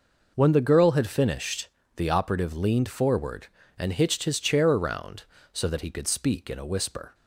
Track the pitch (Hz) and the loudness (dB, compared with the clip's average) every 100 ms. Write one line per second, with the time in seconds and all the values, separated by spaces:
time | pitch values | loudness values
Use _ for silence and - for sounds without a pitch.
0 | _ _ _ - 143 151 127 156 175 139 | _ _ _ 2 4 4 6 6 6 4
1 | 110 - 127 69 - - - _ _ - | 0 0 0 0 -6 -8 -12 _ _ -4
2 | 82 82 - 92 87 80 101 117 123 - | 0 0 0 -2 -2 -2 0 0 -2 -2
3 | 131 107 71 53 - _ _ - 92 92 | 0 0 -4 -10 -16 _ _ -6 -6 0
4 | 160 - - 143 - 147 160 123 80 50 | 0 0 -4 -4 0 2 2 2 -2 -6
5 | 50 - - _ _ - 92 80 85 - | -10 -16 -20 _ _ -6 -4 -4 -6 -8
6 | - - 143 90 - 64 71 95 - - | -6 -2 -2 -2 -6 -10 -6 -4 -4 -8
7 | - _ | -14 _